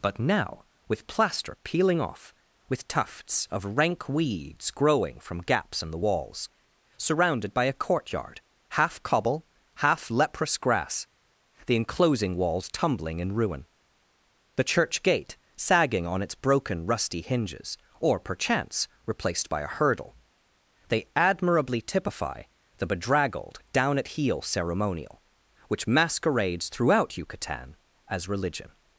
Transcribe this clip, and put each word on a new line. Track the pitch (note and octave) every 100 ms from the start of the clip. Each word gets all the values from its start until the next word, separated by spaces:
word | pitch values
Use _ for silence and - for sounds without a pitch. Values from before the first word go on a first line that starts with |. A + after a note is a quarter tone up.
But | G2+ -
now,... | B2+ G3+ G#2 - _ _ _
with | G#2+ -
plaster | - G#3 - - -
peeling | - E3 F#3 E3+
off, | G#2+ - - _ _ _ _
with | B2+ -
tufts | - - - - - -
of | G2 G2 A2+
rank | E3 F3 -
weeds | C#3+ D#3 F#2 C#2+ - -
growing | - D3 C#3+ E2 B1
from | - F2 -
gaps | A#2+ - -
in | E2
the | E2
walls, | G#2 F2 A#1 G1+ - _ _ _ _ -
surrounded | - D#3 F3 C3 G2
by | B2 B2+
a | C3
courtyard | - E3+ - D#2+ A#1+ - _ _ _
half | - D#3+ -
cobble, | - A#2 A2+ D3+ _ _ _ -
half | D3 D#3+ -
leprous | A2+ D3+ - D#3 -
grass, | C3 G#2+ D#2 - - _ _ _ _ _ -
the | A#2
enclosing | A2+ - E3+ C3 G2 F2
walls | F2+ E2+ -
tumbling | - E3+ G#2+ D#2+ E2
in | F2+ G#2
ruin, | G#2+ C#2+ - _ _ _ _ _ _ _ _ -
the |
church | B2 - D#3+ -
gate | F#3+ C3 - - _ -
sagging | - F3 D3+ G2+ E2+
on | F#2
its | G2+
broken | - C3 C#3 - E2+ E2+
rusty | A2+ - F2
hinges | - B2+ G2+ - - - _ _
or | D#3+ G2
perchance | - - - G#3+ - - - _ -
replaced | - F#2+ F2 -
by | D#2
a | D2
hurdle, | - D3 A2+ - - _ _ _ _ _ _ _
they | A2+ - D3
admirably | F3+ F#3 F3 E3+ C3 A#2+
typify | - F#3+ B2+ - C#2 - - _ _ _
the | F2
bedraggled | F#2 A2+ D3 C#3 - G1+ - _
down | C3 C3+ C#3
at | - -
heel | C3+ D#2+
ceremonial | - G2+ E2+ F2 G#2 E2+ A#1+ - _ _ _ _ _
which | A2 -
masquerades | C3+ E3 - E3 B2 F#2+ F2 -
throughout | - A#2+ G3 - -
Yucatan | D#2+ - - C2+ C2 - _ _ -
as | F#2+ F2+
religion. | G2+ F#2 - - _ _